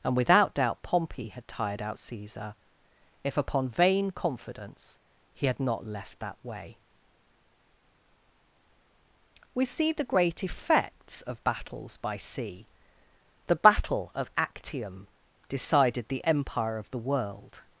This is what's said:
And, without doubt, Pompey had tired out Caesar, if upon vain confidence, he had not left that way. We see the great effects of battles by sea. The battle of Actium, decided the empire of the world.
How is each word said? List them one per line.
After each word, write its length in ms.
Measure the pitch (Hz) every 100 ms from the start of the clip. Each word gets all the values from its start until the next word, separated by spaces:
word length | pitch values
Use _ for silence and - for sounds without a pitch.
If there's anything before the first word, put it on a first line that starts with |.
And, 120 | 131
without 400 | 127 120 190 196
doubt, 260 | 143 123 -
Pompey 480 | - 175 165 - 113
had 180 | - -
tired 340 | - 104 104
out 180 | 107 107
Caesar, 560 | - 107 104 107 107 - _ _ _ _ _ _
if 140 | 143 151
upon 300 | - 139 131
vain 440 | 117 185 190 196
confidence, 840 | - 170 127 - - 104 - - - _ _ _
he 120 | -
had 140 | 135 123
not 260 | 131 110
left 340 | 110 104 - -
that 180 | 104 -
way. 360 | 120 104 90 107 _ _ _ _ _ _ _ _ _ _ _ _ _ _ _ _ _ _ _ _ _ _ _ _ _ - _
We 120 | 247
see 260 | 262 - 311
the 120 | 311
great 400 | 262 196 175 -
effects 800 | 185 - - 311 - _ - -
of 200 | - 120
battles 540 | - 117 - 117 107 -
by 200 | 110 104
sea. 500 | - - 113 92 107 _ _ _ _ _ _ _ -
The 80 |
battle 560 | 170 208 208 - 120 90
of 160 | - 127 -
Actium, 720 | 160 - - 139 104 92 104 _ _ _ _
decided 560 | 139 - 151 131 120 113
the 160 | 135
empire 540 | - 151 135 - 113 110
of 120 | 104
the 60 | 123
world. 680 | 117 139 104 101 101 - - _